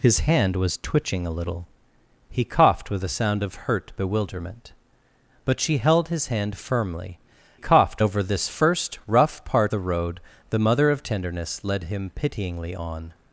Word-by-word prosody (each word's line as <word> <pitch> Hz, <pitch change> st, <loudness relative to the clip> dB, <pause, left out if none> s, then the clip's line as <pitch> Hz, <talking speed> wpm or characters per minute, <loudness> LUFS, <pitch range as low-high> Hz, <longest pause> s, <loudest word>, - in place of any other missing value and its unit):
His 120 Hz, -4 st, +6 dB
hand 145 Hz, -, +3 dB
was 95 Hz, -1 st, -1 dB
twitching 95 Hz, -, -1 dB
a -, -, -4 dB
little; 85 Hz, +1 st, -6 dB, 0.6 s
he -, -, 0 dB
coughed -, -, +4 dB
with 100 Hz, -2 st, -4 dB
a -, -, -2 dB
sound 105 Hz, 0 st, -1 dB
of 100 Hz, -, -5 dB
hurt -, -, -3 dB
bewilderment; 95 Hz, +1 st, -4 dB, 0.7 s
but 130 Hz, -, +1 dB
she 155 Hz, -3 st, +1 dB
held 160 Hz, +6 st, +4 dB
his 165 Hz, -3 st, -2 dB
hand 105 Hz, -4 st, -3 dB
firmly, 90 Hz, -8 st, -4 dB, 0.4 s
coughed -, -, +4 dB
over 105 Hz, -1 st, +1 dB
this 95 Hz, -2 st, -1 dB
first 165 Hz, +3 st, +1 dB
rough -, -, +4 dB
part 105 Hz, 0 st, +2 dB
the 105 Hz, -, -2 dB
road 85 Hz, -1 st, -3 dB, 0.3 s
the 110 Hz, -, 0 dB
mother 120 Hz, +7 st, +4 dB
of 145 Hz, 0 st, 0 dB
tenderness 90 Hz, -, -5 dB
led 100 Hz, -2 st, -2 dB
him 95 Hz, +1 st, -6 dB
pityingly 90 Hz, -, -5 dB
on. 80 Hz, -1 st, -9 dB
100 Hz, 160 wpm, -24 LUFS, 90-115 Hz, 0.7 s, His